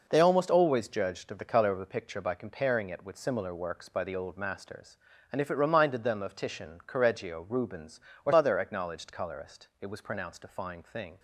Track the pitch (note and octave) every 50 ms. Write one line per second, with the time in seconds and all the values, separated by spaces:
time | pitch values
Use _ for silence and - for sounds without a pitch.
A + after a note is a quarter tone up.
0 | _ _ - D#3 E3 F3+ F#3 F#3 F3 - E3 F3 F3+ D#3+ C3+ A#2+ G#2+ - - G#2+
1 | G2 F#2 F#2 - - - G#2+ F#2 G#2 - - A#2 G#2+ G2+ G2 F#2 F#2+ - - A#2
2 | - - - G#2 F#2 F#2 F2 - - G#2 - - C#3 C3 B2 A2+ G2+ F#2 E2+ -
3 | F2 G2 F#2 - - C#3+ C3 A2+ F#2+ F2+ F2+ E2+ F2 E2+ F2 _ - - _ G2
4 | F#2 F#2 F#2 F#2 F#2 F2+ E2+ F#2 G2+ G2 F#2 - - - - - - - - _
5 | _ _ - - _ _ - C3+ C#3+ - D#3+ B2+ D3 D3+ E3+ D#3+ D3+ D3 B2+ A#2
6 | A2 B2 A2 G#2 G2 G2 - - - A#2 - - F#2+ D#2 E2 F2 - - - C3
7 | B2 A#2 A2 - G#2 F2+ E2 E2 E2+ F#2+ A#2+ B2+ B2 - F#2+ E2 D#2 D#2+ - -
8 | _ - - - _ - E3 D#3+ D3 C3 G2+ F2 G2 - G2+ G2 F2+ E2+ E2 D#2
9 | - - - - F#2+ E2+ D2 C#2+ D2+ - - - - _ _ _ G2+ G2+ G#2 G2+
10 | _ - A2+ G2 F#2 E2+ - - - - _ - F#2+ F2+ F2+ E2+ - - - A#2
11 | G2+ E2 E2+ _